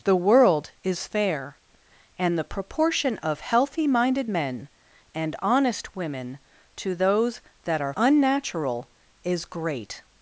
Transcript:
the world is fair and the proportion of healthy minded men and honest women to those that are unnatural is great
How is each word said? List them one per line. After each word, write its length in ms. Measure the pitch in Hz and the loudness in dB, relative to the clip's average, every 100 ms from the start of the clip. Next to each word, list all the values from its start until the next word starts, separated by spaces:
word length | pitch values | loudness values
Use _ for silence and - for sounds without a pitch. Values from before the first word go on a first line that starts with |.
the 120 | - | 2
world 560 | 185 185 254 233 151 - _ | 2 6 6 6 4 -2 _
is 240 | 185 180 - | -6 -4 -4
fair 520 | 214 202 147 135 - _ _ _ _ _ - | -2 -2 -2 -8 -16 _ _ _ _ _ -2
and 200 | 175 170 | 0 0
the 180 | 156 | -2
proportion 640 | - - - 320 311 269 214 | -8 -6 0 0 2 -2 -2
of 220 | 160 151 | -4 -4
healthy 460 | - 233 277 - 302 | 0 2 2 0 0
minded 440 | 247 247 262 233 | 2 2 0 -2
men 400 | 185 139 123 135 _ _ _ _ | -2 -2 -6 -12 _ _ _ _
and 220 | 160 160 - | -6 -6 -4
honest 560 | 190 262 269 208 - 190 | 0 2 2 -2 -10 -8
women 420 | 165 135 123 135 _ _ _ - | -6 -6 -10 -12 _ _ _ -10
to 180 | 196 | -6
those 460 | 175 190 208 240 226 _ _ | 0 2 2 0 -4 _ _
that 160 | - 160 | -4 -2
are 120 | 139 139 | -2 0
unnatural 920 | 247 294 269 277 - 170 143 120 - _ _ _ | 4 4 4 0 -2 -4 -2 -4 -8 _ _ _
is 200 | 175 175 | -4 -4
great 600 | - 170 160 135 101 - _ _ | -4 -6 -4 -4 -8 -16 _ _